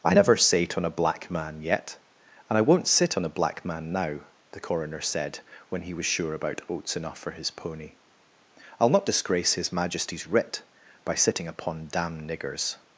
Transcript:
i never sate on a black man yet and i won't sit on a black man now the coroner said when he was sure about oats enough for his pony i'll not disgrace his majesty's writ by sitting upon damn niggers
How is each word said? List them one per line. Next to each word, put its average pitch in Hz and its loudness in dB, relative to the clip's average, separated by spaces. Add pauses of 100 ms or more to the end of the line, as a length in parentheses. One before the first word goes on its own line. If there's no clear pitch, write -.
i 85 6
never 104 10
sate - 2
on 87 0
a 82 0
black 80 0
man 78 -6
yet 85 -2 (500)
and 110 2
i 110 6
won't 156 4
sit - 2
on 90 0
a 80 -2
black - -2
man 80 -4
now 78 -2 (320)
the - -14
coroner 80 -4
said 73 -4 (280)
when 90 -4
he 90 -8
was 85 -4
sure 80 -2
about 78 -4
oats - -6
enough 80 -8
for 80 -8
his - -8
pony 80 -12 (800)
i'll 117 6
not 196 4
disgrace 90 0
his - -2
majesty's 87 -4
writ - 0 (420)
by 85 -2
sitting - 2
upon 80 -6
damn 82 -4
niggers - -6 (200)